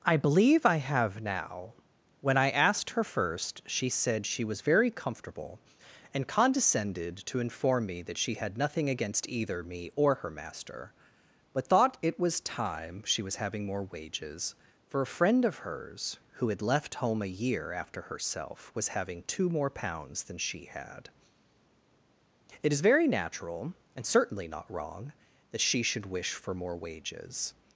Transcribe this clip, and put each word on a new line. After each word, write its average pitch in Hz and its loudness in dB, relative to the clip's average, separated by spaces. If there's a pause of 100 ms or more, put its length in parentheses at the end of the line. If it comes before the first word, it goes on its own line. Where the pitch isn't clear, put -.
"I 170 4
believe 196 6
I 175 8
have 123 2
now. 92 -6 (460)
When 135 4
I 135 6
asked 160 2
her 226 0
first, - -2
she - -2
said 113 0
she - -2
was 107 -2
very 202 4
comfortable, - -8 (500)
and 139 -2
condescended 104 2 (100)
to 127 -2
inform 123 2
me 87 -4
that 87 -6
she - -2
had 104 -4
nothing 147 0
against 120 -2
either 101 -2
me 87 -8
or 143 4
her - -8
master, 76 -12 (600)
but 131 0
thought 202 6
it 165 0
was 175 0
time 87 -6
she - 0
was 95 -4
having 104 -4
more 98 -2
wages; 80 -8 (320)
for 139 0
a - -4
friend 240 6
of 185 0
hers, - -8 (200)
who 120 2
had 104 -2
left 135 0
home 113 0
a 95 -4
year 92 -2
after 87 -6
herself, - -8
was 101 -2
having 90 -4
two 180 0
more 143 0
pounds 82 -6
than 87 -10
she - -6
had." - -12 (1500)
"It 147 4
is 143 0
very 277 6
natural, 95 -2 (200)
and 120 -10
certainly 101 2
not 80 -10
wrong, 85 -8 (380)
that 113 -4
she 120 2
should 104 -2
wish 92 -2
for - -6
more 90 -4
wages." 82 -8 (220)